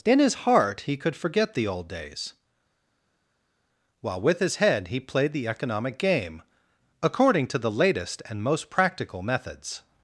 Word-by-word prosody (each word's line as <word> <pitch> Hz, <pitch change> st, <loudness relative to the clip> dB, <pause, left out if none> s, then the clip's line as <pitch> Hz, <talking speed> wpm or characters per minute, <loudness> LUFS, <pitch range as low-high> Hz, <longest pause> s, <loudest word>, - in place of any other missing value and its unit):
In 250 Hz, +5 st, +7 dB
his 275 Hz, -5 st, +6 dB
heart 100 Hz, -, +4 dB
he 140 Hz, 0 st, -3 dB
could 165 Hz, +3 st, -2 dB
forget 215 Hz, +5 st, 0 dB
the 115 Hz, -, -1 dB
old 90 Hz, -3 st, -6 dB
days, -, -, -9 dB, 1.7 s
while 90 Hz, 0 st, -5 dB
with 175 Hz, -, +2 dB
his 185 Hz, -3 st, +1 dB
head 200 Hz, -, +3 dB
he 130 Hz, +2 st, -4 dB
played 135 Hz, +3 st, 0 dB
the 140 Hz, -7 st, -4 dB
economic 115 Hz, +2 st, -4 dB
game 135 Hz, -, 0 dB, 0.6 s
according 165 Hz, -, +4 dB
to -, -, -2 dB
the 115 Hz, -1 st, -2 dB
latest 180 Hz, -, +1 dB
and 105 Hz, -3 st, -8 dB
most 150 Hz, +5 st, -1 dB
practical 185 Hz, -, 0 dB
methods. -, -, -5 dB
145 Hz, 155 wpm, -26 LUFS, -, 1.7 s, In